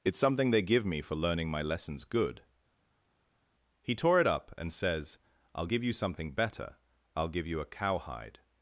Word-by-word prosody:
"It's - - +1
something 135 -1 +4
they 110 -3 +5
give 115 +6 +4
me 85 -7 -2
for 75 - -6
learning 85 0 0
my 75 0 -1
lessons 75 -2 -4
good." - - -1 1.4
He 120 - -1
tore 170 +10 +6
it - - +5
up, - - +1
and 85 0 -6
says: 80 -2 -2 0.4
"I'll 85 - -4
give 120 +7 0
you 120 - +1
something 90 -9 -3
better, - - -3 0.4
I'll 80 +1 -1
give 85 0 -4
you 85 -2 -3
a 75 - -5
cowhide." - - -4
85 Hz, 180 wpm, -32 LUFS, 80-115 Hz, 1.4 s, tore